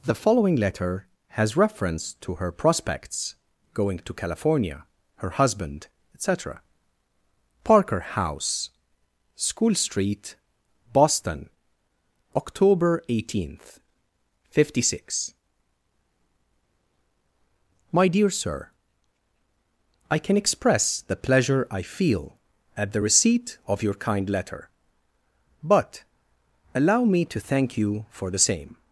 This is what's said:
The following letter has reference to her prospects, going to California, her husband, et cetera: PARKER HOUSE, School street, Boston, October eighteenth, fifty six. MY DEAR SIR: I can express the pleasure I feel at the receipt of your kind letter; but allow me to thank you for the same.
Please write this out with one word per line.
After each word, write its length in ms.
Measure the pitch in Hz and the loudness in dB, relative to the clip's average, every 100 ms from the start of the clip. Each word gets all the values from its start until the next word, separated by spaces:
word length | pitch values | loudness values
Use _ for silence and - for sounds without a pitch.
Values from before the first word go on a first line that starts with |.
The 120 | - | -4
following 400 | 117 214 247 202 | 0 2 4 2
letter 500 | 147 101 - 90 95 _ _ _ | 2 0 -2 -4 -4 _ _ _
has 220 | - 110 | -2 0
reference 580 | 127 214 - 92 80 - - | 2 0 0 -4 -4 -8 -12
to 140 | - | -10
her 160 | 90 90 | -6 -6
prospects, 840 | - 156 165 - 71 - - - - _ _ _ | 0 0 0 -4 -8 -8 -10 -10 -12 _ _ _
going 240 | - 101 87 | -4 -2 -4
to 160 | - | -10
California, 680 | 87 90 82 151 156 90 73 - _ _ _ | -10 -8 -2 0 0 -2 -6 -20 _ _ _
her 120 | 95 - | -8 0
husband, 480 | 135 101 80 71 - _ _ | 0 0 -8 -10 -16 _ _
et 80 | _ | _
cetera: 380 | - 180 - - _ _ _ _ _ _ _ _ _ _ | -4 -4 -6 -14 _ _ _ _ _ _ _ _ _ _
PARKER 360 | - 220 185 95 | 4 4 6 -4
HOUSE, 720 | - - 87 69 - - - _ _ _ _ _ _ | -4 -4 -4 -6 -6 -6 -10 _ _ _ _ _ _
School 400 | - - - 226 | -8 -8 0 0
street, 600 | 196 - - 98 104 - - _ _ _ _ _ | 2 -2 -2 -2 -4 -10 -20 _ _ _ _ _
Boston, 600 | 131 151 - - 78 - _ _ _ _ _ _ _ _ | 4 4 4 -4 -10 -14 _ _ _ _ _ _ _ _
October 720 | 139 - - 196 185 170 165 - | -6 -6 2 4 4 2 0 -2
eighteenth, 720 | 117 - 107 76 - - - _ _ _ _ _ _ _ | -4 -4 -6 -6 -12 -20 -20 _ _ _ _ _ _ _
fifty 460 | - 147 131 - - | 0 0 0 -2 -4
six. 380 | - - - _ _ _ _ _ _ _ _ _ _ _ _ _ _ _ _ _ _ _ _ _ _ _ _ _ _ | -10 -10 -10 _ _ _ _ _ _ _ _ _ _ _ _ _ _ _ _ _ _ _ _ _ _ _ _ _ _
MY 160 | 170 185 | 2 4
DEAR 220 | 185 202 | 4 2
SIR: 400 | - - 71 - _ _ _ _ _ _ _ _ _ _ _ _ _ _ | 0 -6 -6 -10 _ _ _ _ _ _ _ _ _ _ _ _ _ _
I 80 | 156 | -4
can 200 | - 202 | 2 2
express 680 | 202 - 254 117 - - - | 2 0 2 2 0 -4 -6
the 120 | 98 | -6
pleasure 500 | - 131 123 135 120 | 2 2 4 0 0
I 120 | 98 | -6
feel 560 | 92 - 180 95 76 _ _ _ _ - | -8 -2 0 0 -4 _ _ _ _ -6
at 160 | 101 | -4
the 80 | 107 | 0
receipt 580 | 104 - 226 233 - - - | 2 4 4 2 -2 -16 -4
of 160 | 101 | -2
your 140 | 104 98 | -2 -2
kind 340 | - 101 98 | -2 -2 -2
letter; 400 | 98 - - - _ _ _ _ _ _ _ _ _ | -4 -4 -14 -16 _ _ _ _ _ _ _ _ _
but 400 | 151 190 - - _ _ _ _ _ _ _ 127 | 2 2 2 -14 _ _ _ _ _ _ _ 0
allow 280 | 156 233 | 2 4
me 220 | 240 180 165 | 4 2 0
to 140 | 110 | -6
thank 360 | - 139 123 - | -2 0 0 0
you 300 | 104 104 110 | -2 -2 -8
for 200 | - 92 | -8 -6
the 160 | 92 - | 0 0
same. 320 | 90 73 - _ | -2 -8 -20 _